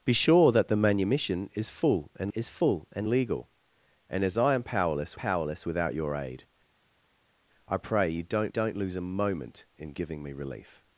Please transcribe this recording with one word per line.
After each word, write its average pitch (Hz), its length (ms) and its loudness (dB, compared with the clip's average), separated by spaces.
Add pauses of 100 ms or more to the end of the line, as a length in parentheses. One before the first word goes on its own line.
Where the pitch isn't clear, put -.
Be 127 100 2
sure 160 380 8
that 113 160 4
the 110 80 2
manumission 101 760 2
is 110 160 -4
full 101 460 0
and 101 180 -4
is 113 160 -6
full 107 440 0
and 104 160 -4
legal. 110 400 -2 (640)
And 95 120 -2
as 95 140 0
I 131 180 4
am 123 80 0
powerless 82 540 -2
powerless 85 520 -4
without 82 300 -2
your 76 200 -4
aid, 65 300 -8 (1200)
I 95 80 0
pray 98 320 0
you 85 140 -4
don't 107 300 -4
don't 110 280 -4
lose 95 200 -4
a 92 60 -4
moment 92 640 -4 (120)
in 78 140 -12
giving 76 320 -6
me 71 100 -10
relief. 67 500 -12 (140)